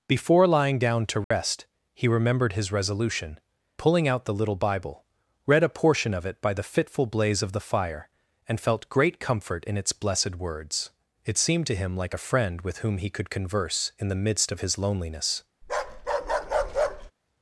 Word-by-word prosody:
Before 165 +7 +6
lying 145 -6 +4
down 115 -2 +2
to 110 - -1
rest 100 - -1 0.3
he 125 - 0
remembered 120 0 +3
his 105 -2 -2
resolution, 100 -5 -1 0.4
pulling 160 -1 +4
out 125 -2 0
the 110 - -2
little 105 -1 -1
Bible, 100 -1 -3 0.4
read 150 +4 +7
a 165 - +6
portion 150 -9 +3
of 90 0 -4
it 95 - -7
by 105 - +1
the 100 +1 -4
fitful 150 -4 0
blaze 105 -1 +1
of 100 -3 -3
the 105 - -3
fire, 80 -7 -3 0.4
and 115 -1 -3
felt 115 -2 -1
great 160 +6 +3
comfort 100 -9 -3
in 105 -1 -4
its 100 - +1
blessed 95 -2 0
words. 80 -4 -4 0.3
It 110 - -2
seemed 165 -1 +4
to 125 - 0
him 95 -1 -4
like 90 -1 -5
a - - -5
friend 105 -10 0
with 90 -3 -6
whom 105 -4 -2
he 105 +1 -5
could - - -7
converse 95 -2 -1
in 100 - -4
the 95 - -1
midst 100 0 +2
of 100 - -6
his 95 -2 0
loneliness. 90 -6 -1
105 Hz, 180 wpm, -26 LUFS, 95-125 Hz, 0.4 s, read